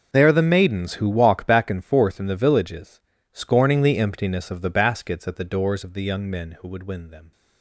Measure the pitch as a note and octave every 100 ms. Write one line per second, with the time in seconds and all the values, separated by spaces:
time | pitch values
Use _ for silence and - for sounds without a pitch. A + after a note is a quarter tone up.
0 | _ C3+ D3 D3+ E3 F3+ F#3+ G2 F2 -
1 | G#2 G#2+ A#2 G2+ - A2+ - F#2 - C#3
2 | G2 - G2 F#2+ C3 C3+ E2+ E2 D#2 _
3 | _ _ _ - - B2 C3+ C#3+ C#3+ G#2+
4 | G#2+ - G2 F#2 - F2+ F2+ G2+ A2 A#2
5 | - F2 - - F2+ F#2+ G2 G2+ F#2 F#2
6 | G2 G2 G2 F2+ E2+ E2 F2+ F#2 F#2+ F#2
7 | E2 D#2+ D#2+ _ _ _